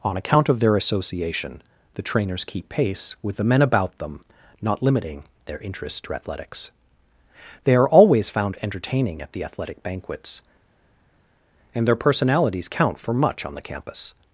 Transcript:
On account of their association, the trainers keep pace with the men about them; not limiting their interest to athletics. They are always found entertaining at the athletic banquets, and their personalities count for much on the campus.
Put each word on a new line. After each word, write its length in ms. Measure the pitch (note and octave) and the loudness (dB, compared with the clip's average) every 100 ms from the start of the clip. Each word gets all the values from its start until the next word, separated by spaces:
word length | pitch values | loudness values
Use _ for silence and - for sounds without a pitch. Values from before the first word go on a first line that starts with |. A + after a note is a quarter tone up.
On 140 | G#2 F#2 | -4 -4
account 320 | - D#3 D3+ | 2 4 4
of 100 | A#2+ | 2
their 160 | A2+ | 4
association, 840 | G#2 - G2+ - F2+ E2 D#2+ C2+ B1+ _ _ _ | 4 2 0 -2 -2 -4 -6 -8 -12 _ _ _
the 80 | - | -10
trainers 420 | - A2+ G2 F2+ | -2 0 0 -4
keep 260 | - F#2+ - | -6 -8 -6
pace 460 | - A2+ F#2+ - - | -2 -2 -2 -6 -6
with 160 | G#2 G2 | -6 -2
the 60 | |
men 180 | A2 C3 | 2 4
about 380 | C#3+ A2 F#2 _ | 4 2 0 _
them; 260 | D2+ C#2+ _ _ - _ | -12 -12 _ _ -20 _
not 220 | G#2+ G#2 | -4 0
limiting 440 | C3 C3 - C#2+ - _ | 0 0 -2 -12 -18 _
their 140 | - D2 | -14 -10
interest 460 | G2 F#2 - - | -10 -10 -8 -8
to 100 | - | -8
athletics. 560 | C#2 - C#2+ - - - _ _ _ _ _ _ - - - | -10 -8 -10 -10 -10 -10 _ _ _ _ _ _ -20 -20 -4
They 100 | - | 2
are 140 | B2 C3 | 4 8
always 420 | D#3+ G#3 A#2+ - | 8 8 6 2
found 260 | A2 G2+ F#2 | -2 -2 -4
entertaining 580 | G#2 F#2+ - C3 A#2 D#2 | -6 -8 -4 -2 -2 -4
at 120 | C#2+ | -10
the 100 | F#2+ | -8
athletic 400 | D#2+ - E2 - | -8 -8 -10 -8
banquets, 580 | F2+ F#2 - D#2 - - _ _ _ _ _ _ _ _ _ _ _ _ _ | -8 -8 -8 -8 -6 -8 _ _ _ _ _ _ _ _ _ _ _ _ _
and 140 | A#2+ A#2 | 0 2
their 80 | A#2 | 4
personalities 720 | D3 C3+ B2+ D3 B2 F#2 - | 2 2 2 2 0 -2 -8
count 300 | - C#3+ D2+ | 0 0 0
for 160 | - | -4
much 320 | A#2+ C#3+ - - | 0 0 -2 -10
on 80 | |
the 80 | C#2 | -12
campus. 500 | - C#2+ - - - _ _ | -12 -12 -10 -8 -10 _ _